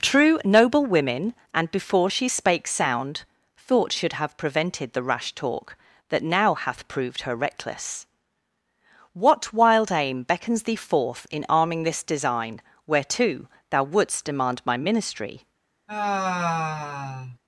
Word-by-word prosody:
True, 305 +3 +6
noble 230 +8 +7
women, 165 - 0 0.2
and 165 +1 +1
before 190 0 +1
she 255 +6 0
spake 185 -9 +1
Sound 135 +4 -1 0.3
thought 250 -2 +1
should 170 -6 -1
have 150 0 -5
prevented 155 -3 -3
the 125 - -2
rash 130 +1 -3
talk - - -7 0.3
That - - -1
now 190 +5 +3
hath - - -6
proved 130 -3 -5
her 125 -2 -4
reckless. 115 - -6 1.1
What 250 +8 +3
wild 225 -2 +6
aim 135 -6 0
Beckons 205 - -1
thee 225 0 -2
forth 215 - -2
in 150 -2 -6
arming 165 +1 +2
this 165 -2 -2
design 115 -8 -3 0.2
Whereto 155 - 0 0.2
thou 135 0 +2
wouldst 200 +8 0
demand 130 -4 -2
my 125 -1 +1
ministry? 200 - -3
165 Hz, 125 wpm, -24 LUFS, 140-215 Hz, 1.1 s, noble